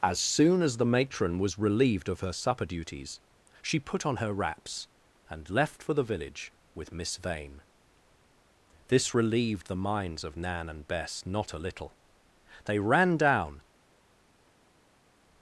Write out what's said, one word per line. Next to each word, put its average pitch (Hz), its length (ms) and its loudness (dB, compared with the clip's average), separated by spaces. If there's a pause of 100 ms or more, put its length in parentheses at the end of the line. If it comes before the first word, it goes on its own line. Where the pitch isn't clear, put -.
As 90 160 2
soon 175 440 4
as 131 140 2
the 120 80 2
matron 117 520 2
was 98 220 -2
relieved 107 500 4
of 92 120 -4
her 92 120 -4
supper 123 320 -2
duties 80 540 -8 (420)
she - 160 -2
put - 280 -4
on 131 120 0
her 104 160 -2
wraps 92 540 -4 (420)
and 80 220 -12
left 131 320 0
for - 120 -2
the 139 100 2
village 80 480 -6 (240)
with 80 160 -10
Miss 82 240 -6
Vane. 73 460 -8 (1300)
This - 280 4
relieved 113 520 2
the 92 100 -4
minds 95 460 -2
of 80 140 -10
Nan 85 320 -6
and 78 180 -12
Bess 80 380 -6
not 101 300 -4
a 78 40 -8
little. 87 380 -8 (680)
They 104 140 0
ran 160 380 6
down 104 460 2 (1800)